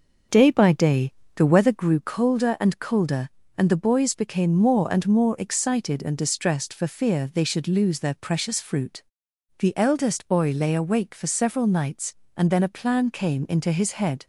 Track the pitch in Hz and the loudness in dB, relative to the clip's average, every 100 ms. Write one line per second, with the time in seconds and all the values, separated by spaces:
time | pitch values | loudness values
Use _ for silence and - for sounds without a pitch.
0 | _ _ _ 220 277 - 196 156 165 135 | _ _ _ 6 6 6 4 4 2 2
1 | 131 - - - 151 180 240 220 170 156 | -2 -8 -20 0 4 6 4 0 0 0
2 | - - 247 247 240 226 202 - - 220 | -2 -2 0 0 -2 0 -2 -2 -4 -2
3 | 165 135 131 - _ - 190 170 220 254 | 0 -2 -4 -12 _ -2 0 2 0 0
4 | 269 - 214 185 175 170 226 247 160 185 | 0 -4 -6 -2 0 2 4 2 2 0
5 | 185 214 233 220 190 - 254 254 - 143 | 2 2 2 -2 -6 -4 -2 -2 -2 -6
6 | 147 147 151 - 180 147 - - 170 - | -4 -4 -4 -2 -2 -2 -6 -6 -8 -2
7 | 254 160 135 170 160 170 147 190 202 156 | -2 -2 -2 -2 -2 -4 -2 0 0 0
8 | 147 143 - 170 - 226 - 147 127 - | -4 -6 -4 -4 -4 -8 -4 -4 -4 -10
9 | _ _ _ _ _ _ 185 180 233 294 | _ _ _ _ _ _ -2 0 0 0
10 | 262 - - 180 156 139 151 160 165 226 | -2 -4 -2 0 0 0 -2 -2 -2 -4
11 | 190 - 175 - 233 262 226 180 143 - | -4 -8 -6 -2 -2 0 0 0 -2 -6
12 | - - - - 180 180 190 - 247 247 | -14 -14 -18 -2 2 2 0 -2 -2 0
13 | 247 - 180 139 147 170 170 165 208 - | -2 -2 -4 -2 -2 -2 0 -2 -4 -2
14 | 190 135 | -4 -4